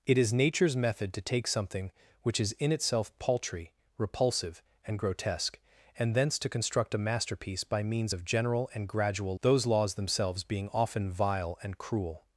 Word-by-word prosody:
It 130 -1 +6
is 120 -3 +5
Nature's 150 +4 +5
method 110 -6 -1
to 105 - -6
take 120 +4 -1
something 95 -3 -2 0.3
which 120 - +1
is 110 -1 +1
in 145 +5 0
itself 120 -8 +1
paltry, 90 -10 -2 0.3
repulsive, 110 -5 0 0.2
and 110 - -4
grotesque, 100 -3 -2 0.4
and 115 -1 0
thence 135 +4 +3
to 135 - -2
construct 115 -1 0
a 105 - -1
masterpiece 105 -4 -2
by 105 -2 -1
means 110 -1 -1
of 90 -2 -7
general 120 +6 +1
and 105 -3 -5
gradual; 100 -2 -1
those 130 -1 +5
laws 105 -4 +3
themselves 95 -1 0
being 100 +2 -4
often 110 -2 0
vile 90 -2 -1
and 95 -3 -8
cruel. 90 -8 -4
110 Hz, 170 wpm, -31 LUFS, 95-120 Hz, 0.4 s, It